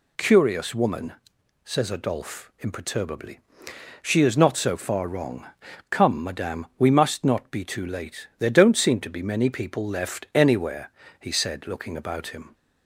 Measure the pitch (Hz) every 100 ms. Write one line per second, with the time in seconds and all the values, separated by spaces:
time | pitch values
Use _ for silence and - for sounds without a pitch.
0 | _ - - 208 135 85 - 113 117 82
1 | 120 - _ _ _ _ - - 104 92
2 | 98 80 - - - _ 107 - 92 117
3 | 87 76 - - _ _ - - - -
4 | - 165 139 117 160 - 120 87 - 98
5 | 90 92 71 64 - _ - - _ -
6 | 185 78 87 92 87 82 85 _ 131 143
7 | 151 - 143 117 _ 107 92 - 90 90
8 | 80 - - _ 117 117 214 220 - 113
9 | - 90 95 104 127 127 95 113 104 95
10 | 90 - - 147 147 113 82 71 76 _
11 | - _ 87 - 92 73 - 92 - 80
12 | 87 82 - 78 71 _ _ _